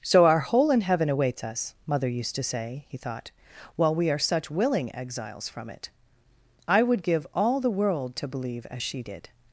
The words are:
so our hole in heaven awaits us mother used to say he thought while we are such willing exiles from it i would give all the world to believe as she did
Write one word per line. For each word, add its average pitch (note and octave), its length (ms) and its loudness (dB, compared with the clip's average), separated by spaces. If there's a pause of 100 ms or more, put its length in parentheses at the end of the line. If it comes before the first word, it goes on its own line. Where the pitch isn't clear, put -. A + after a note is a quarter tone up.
so F3+ 220 8
our D#3+ 140 6
hole C4+ 320 4
in B3 100 4
heaven F3 280 2
awaits C3+ 340 0
us A2+ 300 -8 (120)
mother C3+ 220 0
used A#2+ 280 -4
to C3+ 80 -4
say B2 440 -6
he C3+ 100 -12
thought A#2+ 340 -10 (440)
while D#3+ 180 4
we E3 160 2
are D3 100 0
such D#3+ 300 -2
willing F3+ 460 0
exiles A#2 520 -10
from A2+ 220 -12
it - 200 -14 (800)
i G3+ 160 4
would A#3+ 200 2
give D#3+ 300 0
all A#3 260 0
the B3 100 0
world F3+ 480 0
to D3 100 -6
believe B2+ 440 -6
as A#2+ 120 -8
she B2+ 220 -8
did G2 260 -12 (240)